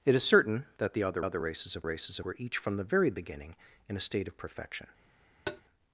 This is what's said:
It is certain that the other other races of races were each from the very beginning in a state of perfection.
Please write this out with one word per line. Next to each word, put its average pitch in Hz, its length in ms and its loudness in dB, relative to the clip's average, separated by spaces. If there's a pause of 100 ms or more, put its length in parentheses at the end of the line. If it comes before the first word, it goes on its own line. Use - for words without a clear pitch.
It 131 120 6
is 131 80 4
certain 135 420 6 (140)
that 107 160 -2
the 107 80 0
other 92 180 -2
other 92 180 -4
races 80 380 -4
of 85 100 -8
races 80 440 -4
were 92 120 -6
each 123 200 -6
from 101 180 -2
the 101 80 -4
very 180 260 2
beginning 82 460 -8 (320)
in 101 80 -4
a 95 60 -4
state 95 260 -2
of 95 80 -12
perfection. - 520 -12 (1080)